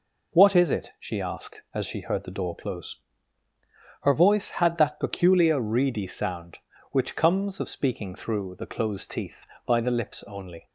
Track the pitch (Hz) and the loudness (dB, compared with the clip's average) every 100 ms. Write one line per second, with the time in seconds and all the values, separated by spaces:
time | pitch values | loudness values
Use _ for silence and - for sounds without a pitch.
0 | _ _ _ 165 196 185 170 101 - _ | _ _ _ 6 6 6 4 0 -4 _
1 | - 104 90 87 - - _ 107 98 107 | -6 -4 -4 -6 -10 -16 _ -6 -4 -6
2 | - 101 - 98 90 85 104 90 - - | -4 -4 -4 -4 -4 -4 -6 -6 -8 -14
3 | _ _ _ _ _ _ _ _ - - | _ _ _ _ _ _ _ _ -20 -2
4 | 143 131 185 208 - - 170 165 151 - | 0 4 4 4 -2 0 0 4 2 2
5 | - - 175 185 165 147 107 117 139 113 | -6 2 4 6 4 2 0 2 0 -2
6 | 95 - 101 90 87 - _ _ _ 131 | -6 -2 -4 -4 -10 -18 _ _ _ -2
7 | 123 - 165 190 202 - 113 - 135 120 | -2 2 2 2 -2 -4 -6 0 -2 -2
8 | 98 - - 107 95 92 - - 110 101 | -8 -6 -4 -2 -4 -8 -10 -2 -2 -2
9 | - - 90 - - - - 120 117 120 | -4 -6 -6 -10 -20 -16 0 0 2 -2
10 | 107 - - 98 92 85 _ | -2 -6 -6 -10 -10 -12 _